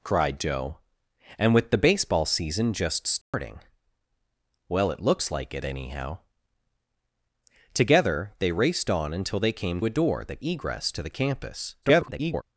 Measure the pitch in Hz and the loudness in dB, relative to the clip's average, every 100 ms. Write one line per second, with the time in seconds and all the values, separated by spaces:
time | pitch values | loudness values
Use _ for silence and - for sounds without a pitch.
0 | - 92 73 69 80 67 67 - _ _ | 2 2 2 0 -4 -2 -4 -10 _ _
1 | _ _ - - 113 117 113 107 147 196 | _ _ -20 0 4 4 4 4 4 2
2 | - 87 78 - 80 87 117 101 82 - | 0 0 2 0 -2 0 -2 0 -2 -2
3 | - - _ - 58 - - _ _ _ | -4 -8 _ -8 -8 -14 -20 _ _ _
4 | _ _ _ _ _ _ _ 90 98 - | _ _ _ _ _ _ _ 0 2 0
5 | 110 180 - 73 67 69 67 67 67 69 | 0 0 -2 -6 -6 -6 -6 -8 -8 -8
6 | 67 82 _ _ _ _ _ _ _ _ | -8 -8 _ _ _ _ _ _ _ _
7 | _ _ _ _ _ _ _ - 120 160 | _ _ _ _ _ _ _ 0 6 6
8 | 123 76 98 - 90 85 135 175 - 90 | 4 -2 -6 -2 0 2 0 0 0 0
9 | 73 85 98 104 110 - 92 90 113 127 | 0 -4 -4 0 0 0 -4 0 0 2
10 | 160 73 - 69 151 170 73 57 - - | 0 0 -6 -8 -6 -4 -6 -6 -6 -6
11 | 73 - 135 135 - - - - - 160 | -10 -4 -2 -2 -8 -10 -14 -4 4 4
12 | - - 160 - - | 4 -6 -4 -4 -8